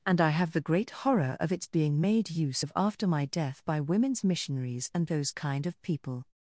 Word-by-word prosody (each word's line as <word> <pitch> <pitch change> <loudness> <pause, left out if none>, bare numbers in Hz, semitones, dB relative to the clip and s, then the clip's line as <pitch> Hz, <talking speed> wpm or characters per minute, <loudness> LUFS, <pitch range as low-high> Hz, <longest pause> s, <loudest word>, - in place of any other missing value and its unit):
And 185 -2 +4
I 160 -2 +6
have 165 +2 +1
the 165 - +1
great 165 +8 +1
horror 200 - +1
of 160 - -1
its 185 - -2
being 150 -2 +1
made 205 +1 +3
use 155 -4 -1
of 150 0 -4
after 210 +1 +1
my 150 -4 +2
death 140 -2 -4
by 155 -2 -1
Women's 220 - +1
Missionaries 130 -8 -1
and 170 -2 0
those 150 -4 0
kind 140 +1 -4
of 175 - -6
people. 135 -7 -5
160 Hz, 215 wpm, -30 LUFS, 140-185 Hz, -, I